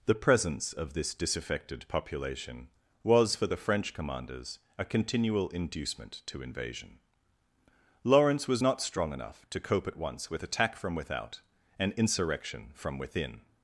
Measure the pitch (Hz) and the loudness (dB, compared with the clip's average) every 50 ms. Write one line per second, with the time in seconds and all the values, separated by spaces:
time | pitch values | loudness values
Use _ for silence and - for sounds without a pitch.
0 | _ - 110 - - 151 131 110 - 85 73 65 - - - - 80 73 71 80 | _ 2 2 4 6 6 6 6 4 0 -2 -4 -6 -6 -4 -6 -6 -4 -2 -4
1 | 76 - - - 85 80 - 85 - - 82 71 - - 69 60 - _ - 80 | -4 -4 -2 -2 -2 -2 -2 -4 -2 -2 -4 -4 -4 -8 -12 -12 -8 _ -4 -4
2 | - - 80 71 67 67 67 - - - 60 62 62 - _ _ _ _ _ _ | -2 -2 -6 -4 -4 -4 -6 -6 -8 -10 -12 -14 -14 -18 _ _ _ _ _ _
3 | - 107 117 120 117 104 - - 110 92 113 - - - 104 104 98 - - - | 4 6 8 8 8 4 2 0 0 -2 -2 -2 0 0 0 2 0 -4 -6 -6
4 | 80 71 65 64 64 62 64 64 60 - - - _ _ _ - 95 - - 113 | -4 -4 -4 -6 -6 -8 -10 -10 -10 -12 -14 -16 _ _ _ -8 -6 0 0 0
5 | 107 - - 117 117 110 107 101 92 - 82 87 87 80 - 80 71 - - - | 0 2 0 0 2 2 2 0 0 0 -2 -4 -4 -4 -4 -4 -6 -6 -6 -8
6 | 57 50 - - _ - - 67 64 64 62 65 62 60 58 - - 50 - - | -12 -14 -16 -14 _ -10 -10 -8 -10 -8 -6 -6 -6 -6 -8 -10 -12 -14 -20 -20
7 | _ _ _ _ _ _ _ _ _ _ _ _ _ _ _ _ _ _ _ _ | _ _ _ _ _ _ _ _ _ _ _ _ _ _ _ _ _ _ _ _
8 | _ 120 131 143 147 147 143 143 - - 127 113 127 131 127 - - - - 98 | _ 8 8 8 8 8 4 2 2 0 2 4 4 2 2 2 -4 -4 -2 -2
9 | 85 76 71 65 58 53 - - - _ - 95 - - 104 95 - - - - | -2 -2 -2 -6 -8 -10 -12 -18 -18 _ -8 -8 0 0 0 0 0 -2 -6 -4
10 | 80 73 62 - - - 80 78 - - - - 113 110 - - - 92 85 80 | -6 -6 -6 -8 -8 -6 -6 -6 -4 -4 2 2 2 2 0 -4 -4 -2 -2 -2
11 | 71 - 71 60 55 55 - - _ _ _ _ _ _ _ - 95 98 - - | -2 -2 -4 -6 -6 -8 -14 -18 _ _ _ _ _ _ _ 0 0 0 4 4
12 | 110 - - - 90 80 76 69 - - - 58 55 58 - - - 80 69 67 | 4 4 4 2 2 0 0 -2 -4 -10 -10 -10 -14 -16 -18 -8 -6 -6 -4 -4
13 | 67 - - 90 76 64 55 57 _ _ _ _ | -8 -4 -2 -4 -4 -4 -6 -14 _ _ _ _